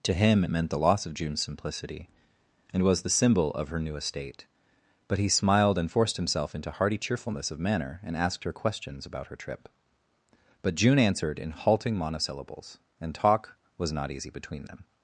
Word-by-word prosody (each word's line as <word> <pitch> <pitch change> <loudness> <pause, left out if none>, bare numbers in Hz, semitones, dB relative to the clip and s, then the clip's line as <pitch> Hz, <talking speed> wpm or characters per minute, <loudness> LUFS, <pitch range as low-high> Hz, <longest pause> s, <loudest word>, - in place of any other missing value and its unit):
To - - +2
him 105 -2 +5
it 85 - -1
meant 85 -1 -1
the 70 - -2
loss 100 +6 +4
of 80 - -9
June's 75 0 -3
simplicity 75 - -8 0.6
and 95 - +1
was 95 -1 +3
the 90 - -6
symbol 105 -7 +5
of 75 -1 -5
her 85 0 -4
new 80 -1 -5
estate, 70 -3 -7 0.6
but 100 - -1
he 100 0 +1
smiled 100 0 +5
and 85 -1 -2
forced 115 +5 +2
himself 80 -4 -2
into 75 0 -7
hearty 100 +3 0
cheerfulness 115 - -4
of 80 0 -10
manner 85 -4 -2
and 85 -5 -7
asked 85 +2 -2
her - - -4
questions 70 0 -5
about - - -10
her - - -13
trip. - - -12 0.9
But - - -1
June 125 - +6
answered 95 - +2
in 80 - -7
halting 110 +6 +1
monosyllables, 80 -5 -6 0.2
and 80 -1 -8
talk 105 +1 +2 0.2
was 85 -3 -3
not 70 -2 -4
easy 65 0 -9
between - - -12
them. - - -18
85 Hz, 190 wpm, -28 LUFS, 75-105 Hz, 0.9 s, June